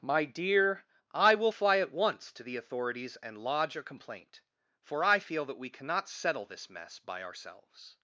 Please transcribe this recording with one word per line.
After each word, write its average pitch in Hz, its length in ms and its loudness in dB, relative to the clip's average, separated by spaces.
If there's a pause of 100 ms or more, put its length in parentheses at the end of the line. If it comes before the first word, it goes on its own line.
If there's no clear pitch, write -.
"My 151 240 4
dear! 196 600 2 (260)
I 208 240 8
will 220 160 2
fly 202 300 4
at 165 120 0
once 180 420 0
to - 100 -18
the 123 120 -6
authorities 123 640 -4
and 110 200 -12
lodge 143 380 -2
a 151 80 -8
complaint, 120 600 -16 (380)
for 151 220 -2
I 202 160 6
feel 156 260 -4
that 131 120 -8
we 127 120 -10
cannot 160 380 -4
settle 139 380 -4
this - 240 -16
mess 85 300 -16
by 92 220 -10
ourselves." - 800 -16